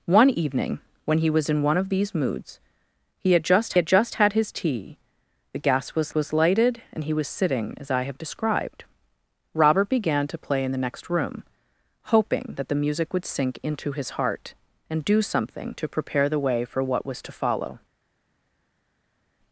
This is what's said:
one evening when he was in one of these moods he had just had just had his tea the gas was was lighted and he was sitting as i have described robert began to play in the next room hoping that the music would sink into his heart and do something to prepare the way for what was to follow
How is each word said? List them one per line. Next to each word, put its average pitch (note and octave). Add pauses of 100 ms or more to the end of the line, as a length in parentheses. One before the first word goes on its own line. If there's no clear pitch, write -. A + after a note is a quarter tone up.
one A3+
evening C#3 (260)
when D#3
he D#3+
was D3+
in D3+
one D3
of F#3+
these G3
moods A#2 (600)
he F#3
had E3
just G3
had E3+
just G#3
had G#3
his G#3+
tea C#3 (540)
the D3
gas C3
was D#3
was D3+
lighted G3 (100)
and D3+
he D3+
was D3+
sitting B2+
as C#3
i B2+
have C#3
described - (680)
robert D#3+
began D#3
to -
play C3+
in C3
the C3+
next B2+
room D#3+ (580)
hoping -
that C#3+
the C#3+
music D3
would F3+
sink C3
into D3+
his C3+
heart - (340)
and D#3+
do G#3+
something -
to -
prepare D3
the D3+
way B2+
for C3
what C3
was C3
to -
follow - (1700)